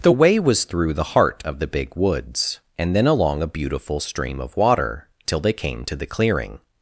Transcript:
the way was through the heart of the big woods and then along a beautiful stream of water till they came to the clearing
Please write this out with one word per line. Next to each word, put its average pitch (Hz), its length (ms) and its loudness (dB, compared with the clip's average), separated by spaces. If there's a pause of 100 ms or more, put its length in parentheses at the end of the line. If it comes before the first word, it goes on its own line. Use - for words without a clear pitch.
the 175 100 6
way 165 280 6
was 139 240 2
through 82 320 0
the 78 180 -4
heart 95 300 2
of 71 160 -8
the 78 80 -2
big 69 260 -4
woods 73 680 -2 (160)
and 87 160 0
then 110 140 4
along 80 340 2
a 82 60 -2
beautiful 73 520 -4
stream 65 400 -6
of 65 160 -10
water 95 520 0 (180)
till 82 140 -2
they 104 120 0
came 64 340 -6
to - 100 -6
the 71 100 -8
clearing 67 540 -2 (220)